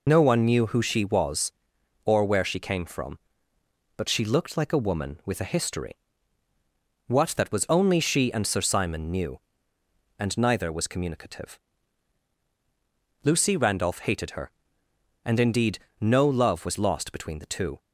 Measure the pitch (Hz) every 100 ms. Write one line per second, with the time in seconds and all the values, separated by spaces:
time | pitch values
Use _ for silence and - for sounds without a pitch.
0 | - 160 143 117 117 120 113 120 110 113
1 | 98 101 76 76 - _ _ _ _ _
2 | - 107 101 101 90 90 - 95 85 -
3 | 67 76 _ _ _ _ _ _ _ -
4 | 104 - 107 139 - - 151 156 101 82
5 | 69 73 - 95 95 170 - - 65 -
6 | _ _ _ _ _ _ _ _ _ _
7 | - 123 160 - 98 104 - 165 196 175
8 | - - 127 - 101 101 - 104 87 80
9 | 78 92 80 65 _ _ _ _ _ _
10 | _ _ 101 113 120 113 85 80 - 95
11 | 87 80 - - - - _ _ _ _
12 | _ _ _ _ _ _ _ _ _ _
13 | _ _ 139 170 - 190 113 95 87 -
14 | - 110 85 - 69 _ _ _ _ _
15 | _ _ - 113 120 117 113 - _ _
16 | 107 127 147 127 120 85 90 - 101 78
17 | - - - 78 - - 87 71 _